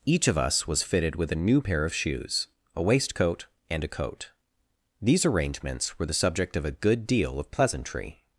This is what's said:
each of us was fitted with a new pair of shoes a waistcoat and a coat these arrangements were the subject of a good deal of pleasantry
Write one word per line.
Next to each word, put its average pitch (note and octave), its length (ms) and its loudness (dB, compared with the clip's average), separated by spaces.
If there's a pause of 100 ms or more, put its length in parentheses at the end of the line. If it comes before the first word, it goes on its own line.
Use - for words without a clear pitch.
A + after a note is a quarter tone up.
each E3 240 2
of G2 100 2
us C2+ 280 0
was D#2+ 160 0
fitted E2 340 0
with E2 160 -2
a D#2+ 100 -2
new A#2+ 200 4
pair E2 240 0
of E2 80 -4
shoes - 540 -4 (260)
a E2 80 -4
waistcoat F#2+ 640 2 (220)
and D#2+ 140 -2
a D2+ 40 -4
coat - 420 -6 (720)
these D3 240 4
arrangements C#2+ 760 -2
were E2 60 0
the D#2 80 -4
subject F2+ 420 0
of D2+ 80 0
a D2+ 80 -2
good A2 340 0
deal E2 320 0
of - 140 -8
pleasantry - 720 -2 (140)